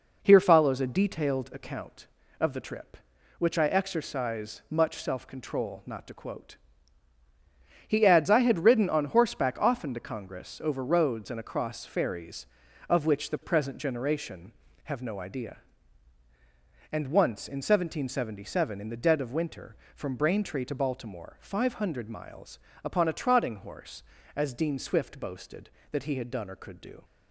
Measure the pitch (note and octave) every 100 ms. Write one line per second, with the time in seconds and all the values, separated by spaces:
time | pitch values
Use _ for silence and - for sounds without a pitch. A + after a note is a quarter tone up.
0 | _ _ - G3 F#3 D#3+ D3+ B2+ C3 B2
1 | G3+ - D3 C3+ A#2+ - - B2+ F#2 -
2 | - _ _ _ D#3 C3 - A2+ - -
3 | _ _ _ _ E3+ E3 D3+ F#3 - D#3+
4 | - C#3 A#2+ A2+ G#2+ - _ D#3 D#3+ -
5 | - C3 - C3 - C3+ A2 G2 - G#2+
6 | - - B2+ G2+ - - _ _ _ _
7 | _ _ _ _ _ _ _ - - G#3+
8 | G#3 E3+ D#3 A3 B3 F3+ F#3 A#3 F#3 D3+
9 | C#3+ A3+ A#3+ - C3+ - G3+ B3 D3 A#2
10 | - A2+ F#2+ F#2 - - D#3 C3+ C3 E3+
11 | D3+ A2+ G#2+ A2+ - D3+ A#2 - - F3
12 | C3 F2+ E2+ - - _ _ - - F3
13 | D3 C#3+ - C#3+ - D#3+ C3+ B2 C#3 A#2+
14 | C3+ D3+ - F#2 F2 - _ _ - C3
15 | B2 G2+ F#2 B2+ A2+ - _ _ _ _
16 | _ _ _ _ _ _ _ _ - D#3
17 | C3+ E3 D#3 G#2 - C#3 C3+ G#3 E3+ D#3
18 | C3 - A2+ G2+ G2 F#3 C#3+ G2+ A2 A#2+
19 | E3 D#3 A#2+ C#3 E3+ G#2 F#2+ - - -
20 | C#3 B2 D3+ G3+ G#3 C#3+ B2+ C3 C3+ B2+
21 | A2+ F2+ E2 - - G3 B3+ - G3+ C3
22 | A2 F#2+ F#2+ - G2+ - - - D3 F#3
23 | E3 - - B3 D#3 G#2 G2 D#2 - -
24 | - - - - D3 B2 D#3 C3+ - F3
25 | C3+ C3 G#2+ F#2 - G2 F#2+ _ _ D3
26 | D3 C3 B2 A#2+ G2 F#2+ - F2 F#2+ G2+
27 | - _ _